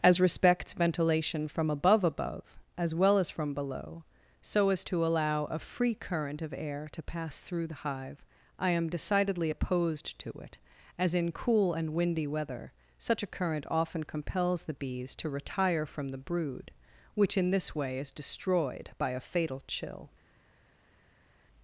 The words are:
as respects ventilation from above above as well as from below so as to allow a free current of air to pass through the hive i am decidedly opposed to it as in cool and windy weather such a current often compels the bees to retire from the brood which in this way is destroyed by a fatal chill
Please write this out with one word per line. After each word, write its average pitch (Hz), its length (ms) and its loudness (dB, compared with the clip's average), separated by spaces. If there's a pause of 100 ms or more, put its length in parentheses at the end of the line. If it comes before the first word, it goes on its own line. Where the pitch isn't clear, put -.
as 180 160 8
respects 180 540 4
ventilation 160 720 2
from 156 220 0
above 180 340 4
above 147 400 -2 (320)
as 170 200 -2
well 196 240 6
as 180 100 2
from 147 240 -4
below 143 500 -6 (380)
so 202 280 2
as 190 140 0
to 170 220 0
allow 151 420 2
a 156 120 -4
free - 340 -2
current 151 480 -4
of 156 140 -6
air 147 380 -6
to 160 100 -8
pass 165 380 -6
through 170 260 -4
the 156 160 -10
hive 139 400 -6 (380)
i 180 100 2
am 170 180 2
decidedly 175 600 0
opposed 165 720 0
to - 240 -10
it - 160 -16 (400)
as 175 160 2
in 170 180 2
cool 208 400 4
and 160 220 -2
windy 165 340 2
weather 143 460 -6 (240)
such - 260 0
a - 80 -10
current 160 380 -2
often 160 340 0
compels 180 600 -2
the 156 100 -6
bees 127 420 -6
to - 140 -4
retire 156 560 0
from 139 240 -6
the 135 80 -8
brood 156 540 -4 (420)
which 202 240 4
in 180 120 4
this 185 240 0
way 131 240 -2
is 139 140 -6
destroyed - 840 -2
by 131 140 0
a 127 80 -2
fatal 151 480 -2
chill - 420 -8 (1500)